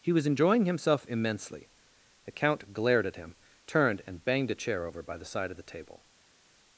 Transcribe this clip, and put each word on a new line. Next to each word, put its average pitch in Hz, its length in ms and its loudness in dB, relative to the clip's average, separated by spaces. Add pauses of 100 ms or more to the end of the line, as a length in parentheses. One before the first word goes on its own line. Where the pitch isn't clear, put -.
He 175 100 0
was 160 140 4
enjoying 165 400 4
himself 160 420 2
immensely. 113 600 -4 (580)
The - 60 -12
Count 147 420 -2
glared 110 320 2
at 92 120 -6
him, 85 180 -14 (320)
turned 127 400 2
and 90 180 -12
banged 131 240 0
a 110 60 -2
chair 92 320 -4
over 82 180 -10
by 85 140 -10
the 82 80 -14
side 95 260 -6
of 87 60 -12
the 95 60 -18
table. - 420 -16 (720)